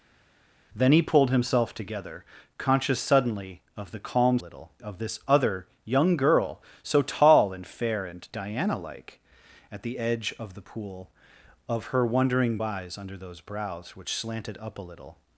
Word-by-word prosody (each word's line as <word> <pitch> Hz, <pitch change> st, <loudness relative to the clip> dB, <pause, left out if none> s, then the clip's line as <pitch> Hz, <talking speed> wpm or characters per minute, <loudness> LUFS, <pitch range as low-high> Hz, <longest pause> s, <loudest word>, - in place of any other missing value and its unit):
Then 130 Hz, +2 st, +5 dB
he 160 Hz, +2 st, +8 dB
pulled 145 Hz, -5 st, +4 dB
himself 125 Hz, -2 st, +1 dB
together, 105 Hz, -4 st, -9 dB, 0.3 s
conscious 135 Hz, -1 st, +1 dB
suddenly 105 Hz, -9 st, +1 dB
of 105 Hz, -2 st, -11 dB
the 110 Hz, -, -9 dB
calm 125 Hz, +3 st, +2 dB
little -, -, -11 dB
of 105 Hz, -4 st, -11 dB
this 110 Hz, -1 st, -5 dB
other 105 Hz, -10 st, +3 dB, 0.2 s
young 145 Hz, +10 st, +3 dB
girl, 145 Hz, +3 st, +2 dB, 0.2 s
so 145 Hz, -1 st, +3 dB
tall 150 Hz, -12 st, +6 dB
and 90 Hz, -1 st, -10 dB
fair 110 Hz, -3 st, -3 dB
and 90 Hz, 0 st, -12 dB
Diana 100 Hz, +2 st, -3 dB
like, -, -, -13 dB, 0.5 s
at 100 Hz, -1 st, -12 dB
the 120 Hz, +1 st, -6 dB
edge 115 Hz, -2 st, -2 dB
of 105 Hz, -5 st, -11 dB
the 105 Hz, -, -13 dB
pool, 95 Hz, -2 st, -11 dB, 0.6 s
of 115 Hz, -1 st, -3 dB
her 125 Hz, -2 st, +1 dB
wondering 125 Hz, -2 st, +1 dB
eyes 95 Hz, -5 st, -5 dB
under 95 Hz, -1 st, -11 dB
those 90 Hz, -2 st, -14 dB
brows 100 Hz, -4 st, -8 dB
which -, -, -5 dB
slanted 115 Hz, -2 st, -6 dB
up 110 Hz, -2 st, -11 dB
a -, -, -8 dB
little. 90 Hz, -2 st, -17 dB
110 Hz, 160 wpm, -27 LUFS, 95-130 Hz, 0.6 s, he